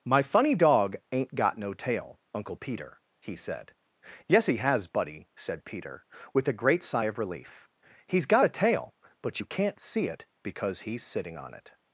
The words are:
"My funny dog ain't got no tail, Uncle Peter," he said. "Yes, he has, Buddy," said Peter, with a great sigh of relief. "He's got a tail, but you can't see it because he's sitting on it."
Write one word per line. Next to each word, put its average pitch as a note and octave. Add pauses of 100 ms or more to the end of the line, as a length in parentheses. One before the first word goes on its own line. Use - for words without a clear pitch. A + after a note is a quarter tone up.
"My C3+
funny B3+
dog B2 (160)
ain't C3
got A2+
no G2+
tail, F#2 (140)
Uncle G2+
Peter," D#2+ (200)
he F#2
said. D#2 (520)
"Yes, G#3+
he C3
has, A#2
Buddy," D#2
said -
Peter, C#2+ (280)
with C3+
a C#3
great C3
sigh A#2
of A2
relief. F2+ (380)
"He's F#3
got A3
a F3
tail, F3+ (300)
but -
you -
can't -
see -
it - (160)
because G2
he's A#2
sitting E2+
on C2+
it." - (180)